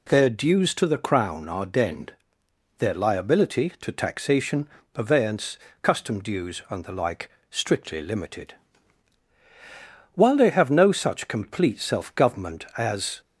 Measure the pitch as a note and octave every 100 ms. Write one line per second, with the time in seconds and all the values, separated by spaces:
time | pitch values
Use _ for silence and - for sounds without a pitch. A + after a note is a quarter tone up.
0 | - C#3 C3 A2 D3 G3 F3+ - F3 D3
1 | - C3+ G2+ D#2 D#2+ F2 F#2+ A#2 G#2+ D2+
2 | - - _ _ _ _ _ _ G#2 F2
3 | G#2+ F#2+ G2 F3+ F#3+ - E3+ - - -
4 | F2+ - - C#3 - D3 D3 - _ -
5 | A2 D3 A2 G#2+ - - - _ - E3+
6 | - G#2 G2+ F#2+ F2+ E2+ - G2 E2+ F#2+
7 | E2+ E2+ - _ _ - - D#3+ - D#2+
8 | D#2 G#2 E2 - - - _ _ _ _
9 | _ _ _ _ _ - - - - -
10 | _ - A3+ C#4+ A3+ F#3 B2+ D3 G3+ F#3
11 | D3 - - A2+ G2+ - E3 - - G#2+
12 | - - C3 - F2+ E2 - - A#2 G#2
13 | - - _ _